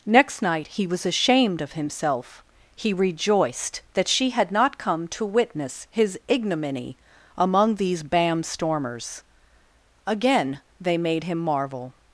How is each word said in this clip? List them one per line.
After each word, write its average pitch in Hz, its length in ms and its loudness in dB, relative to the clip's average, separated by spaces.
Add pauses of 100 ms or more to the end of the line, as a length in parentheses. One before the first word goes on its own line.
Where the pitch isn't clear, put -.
Next 247 360 4
night 165 240 0
he 196 220 -2
was 175 180 -2
ashamed 202 560 2
of 143 120 -8
himself; 147 720 -4 (320)
he - 160 -2
rejoiced 185 920 0 (100)
that - 140 0
she 262 240 2
had 220 200 0
not 233 280 2
come 170 300 -2
to - 140 -6
witness 196 680 -2
his 214 260 0 (100)
ignominy 151 720 -2 (400)
among 190 380 4
these 180 260 -2
bam 165 400 0
stormers. 143 800 -4 (840)
Again, 208 540 0 (180)
they 175 180 0
made 165 280 -2
him 170 140 -4
marvel. 135 540 -4 (220)